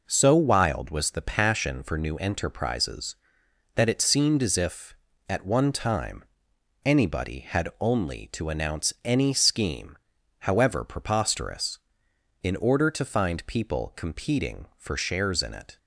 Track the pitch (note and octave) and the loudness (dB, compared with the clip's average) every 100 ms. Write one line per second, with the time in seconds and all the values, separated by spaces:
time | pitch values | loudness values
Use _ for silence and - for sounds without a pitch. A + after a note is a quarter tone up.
0 | _ - C#3 E3 C#3+ G2 F2 - C2+ D#2 | _ 4 6 6 6 6 4 2 -4 -2
1 | - - - - G#2+ A2 C#2+ B1+ - D#2+ | -2 -4 -4 0 0 0 -4 -6 -6 -2
2 | D#2 D#2 F#2+ G2+ E2 - B1+ A#1+ - A1 | -2 -2 -4 -2 -6 -4 -6 -2 -4 -4
3 | - - _ _ _ _ _ - A2+ - | -12 -14 _ _ _ _ _ 2 2 2
4 | - C#3 D3 D3+ A2+ F2+ E2+ - - - | 2 4 4 4 2 2 0 -4 -20 -20
5 | _ _ - F#2+ F#2 A#2+ C#3+ C#3 A#2+ G2+ | _ _ -6 -6 0 2 2 0 -2 -2
6 | A1 G1+ - _ _ _ _ _ C3+ D3 | -4 -12 -18 _ _ _ _ _ 2 4
7 | F#2+ C#2+ A#1+ C2 - F2 E2+ _ A2 B2 | 4 0 -6 -10 -4 -2 -2 _ 0 0
8 | D#2+ A#1 - - D#2 D#2 D#2 D2+ - - | -2 -6 -12 -8 -4 -2 -4 -2 -4 -4
9 | A#2+ B2 C#3 C3 - - G2 B1+ G#1 - | 0 2 2 2 2 2 -2 -4 -12 -20
10 | _ _ _ _ - G2 B2+ B1+ - - | _ _ _ _ 0 4 2 0 -8 -10
11 | - A2 G#2+ - G1+ G1+ - - _ _ | -2 0 0 -4 -6 -6 -8 -8 _ _
12 | _ _ _ _ F#2 F#2 A2+ C#3 D#3 - | _ _ _ _ -4 0 2 4 2 0
13 | C3+ A2 F2+ E2+ - A#2 G#2+ C2 - - | -2 0 0 -2 -4 -4 -2 -4 -4 -8
14 | E2+ - - C#3+ C#2 G1+ - _ - C#2+ | -8 -6 -2 -2 -2 -8 -16 _ -8 -6
15 | - F2+ G2 F2 A1+ G#1 - - | -4 -2 0 -2 -4 -10 -16 -20